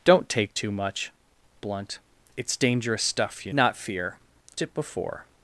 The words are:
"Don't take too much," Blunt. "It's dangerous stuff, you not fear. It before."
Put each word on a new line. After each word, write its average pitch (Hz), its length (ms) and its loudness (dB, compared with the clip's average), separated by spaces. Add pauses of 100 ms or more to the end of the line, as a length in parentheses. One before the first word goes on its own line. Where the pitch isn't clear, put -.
"Don't 175 240 8
take 104 280 -2
too 107 180 -4
much," 98 400 -6 (420)
Blunt. 98 460 -8 (380)
"It's - 200 -6
dangerous 120 460 2
stuff, - 420 -2
you 190 80 -6
not 127 220 4
fear. 90 440 -6 (400)
It 160 140 -4
before." - 520 -6 (180)